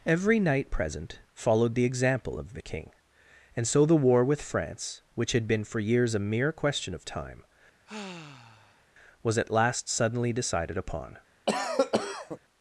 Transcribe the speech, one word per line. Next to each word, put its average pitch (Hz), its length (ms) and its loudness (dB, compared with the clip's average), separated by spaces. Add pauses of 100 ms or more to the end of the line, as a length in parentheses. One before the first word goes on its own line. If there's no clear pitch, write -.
Every 196 340 2
knight 143 320 2
present 78 480 -4 (120)
followed 117 440 2
the 123 100 4
example 127 540 0
of 101 160 -12
the 165 80 -10
king, - 280 -10 (640)
and 117 100 -2
so 147 180 6
the 160 120 6
war 127 260 6
with 143 180 0
France, - 600 -6 (140)
which 117 180 -2
had 113 120 0
been 107 200 0
for - 160 -4
years 113 340 2
a 101 40 0
mere 110 340 -2
question - 420 -4
of 82 80 -14
time, 65 400 -12 (1800)
was 113 160 0
at - 100 -2
last 113 400 2
suddenly 120 440 0
decided 90 440 -2
upon. 71 400 -8 (1400)